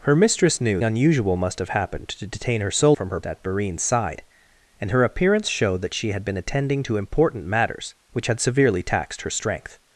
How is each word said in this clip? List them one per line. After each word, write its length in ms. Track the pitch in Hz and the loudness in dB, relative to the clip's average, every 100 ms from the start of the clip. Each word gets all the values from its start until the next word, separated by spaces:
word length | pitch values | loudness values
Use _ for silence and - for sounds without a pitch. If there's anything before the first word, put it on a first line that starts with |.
Her 120 | - | 4
mistress 440 | 151 214 - 175 - | 4 4 4 2 2
knew 220 | 117 95 | 0 2
unusual 540 | 113 110 147 147 98 90 | 0 2 4 4 2 0
must 220 | 92 - | 0 -2
have 100 | 92 | -4
happened 400 | 104 92 - - | -2 -2 -6 -10
to 160 | - 95 | -12 -10
detain 340 | - - 113 | -6 -2 -2
her 120 | 101 | -2
so 200 | - 147 | 2 4
from 200 | 147 95 | 4 0
her 100 | 92 - | -6 -6
at 180 | 80 | -8
Barine's 380 | 95 98 101 85 | -4 -2 -2 -4
side, 400 | - 120 98 - - _ _ _ _ _ | -2 0 -2 -8 -16 _ _ _ _ _
and 100 | 104 | 0
her 140 | 123 | 2
appearance 460 | 120 - 180 214 208 | 2 2 2 2 0
showed 320 | - 110 92 | 0 0 0
that 120 | 92 | -4
she 180 | - 110 | -4 -4
had 120 | 98 | -4
been 140 | 101 98 | -4 -4
attending 480 | - 139 139 139 | -2 -2 0 -2
to 160 | 135 107 | -2 -4
important 480 | 98 - 160 113 78 | -2 2 2 0 -2
matters 480 | 110 113 - - _ _ | 0 0 -4 -12 _ _
which 140 | 117 - | -6 -2
had 120 | 110 | -2
severely 440 | - 131 135 92 | 0 4 4 2
taxed 400 | - 95 76 - | 0 -2 -2 -10
her 80 | 80 | -8
strength. 480 | - 110 85 - - _ | -6 -4 -6 -10 -20 _